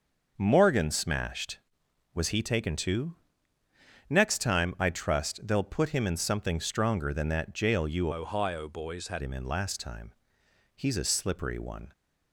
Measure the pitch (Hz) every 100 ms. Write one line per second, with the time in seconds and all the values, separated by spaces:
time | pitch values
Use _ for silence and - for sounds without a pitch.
0 | _ _ _ - 101 147 202 123 78 -
1 | - 69 58 - - - _ _ _ _
2 | _ 87 82 104 113 113 - 78 - 104
3 | 160 170 _ _ _ _ _ _ - -
4 | _ 156 214 - 123 90 87 - 92 85
5 | - 73 73 - 110 104 92 - 156 139
6 | 104 85 - 101 98 82 - - 110 104
7 | 71 71 76 80 - - 107 107 78 85
8 | 82 82 80 104 101 82 78 80 80 87
9 | - 87 67 65 65 80 98 - - 57
10 | 55 _ _ _ _ _ _ _ 135 107
11 | - - 98 87 65 60 58 55 60 _
12 | _ _ _